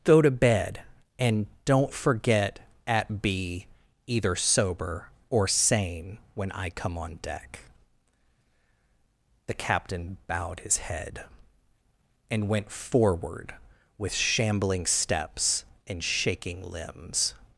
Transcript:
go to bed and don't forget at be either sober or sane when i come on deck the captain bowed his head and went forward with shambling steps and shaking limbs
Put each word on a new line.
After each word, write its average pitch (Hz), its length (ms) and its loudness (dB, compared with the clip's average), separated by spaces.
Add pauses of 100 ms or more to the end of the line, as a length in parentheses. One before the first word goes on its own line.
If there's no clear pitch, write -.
go 160 180 8
to 151 100 6
bed 113 500 2 (380)
and 110 280 2 (180)
don't 135 280 4
forget 107 640 2 (280)
at 107 340 0
be 92 460 -4 (400)
either 104 280 0
sober 87 760 0 (200)
or 104 180 2
sane 95 760 0 (160)
when 95 180 -4
i 92 160 -6
come - 280 -6
on 80 200 -8
deck - 480 -10 (1800)
the 117 60 -6
captain 90 640 -4 (100)
bowed 85 340 -4
his - 160 0
head - 480 -10 (1040)
and 107 180 0
went 104 220 0
forward - 840 2 (420)
with 98 160 -4
shambling 98 760 0
steps - 760 -2 (220)
and 85 160 -6
shaking 92 600 -2
limbs 85 720 -6 (220)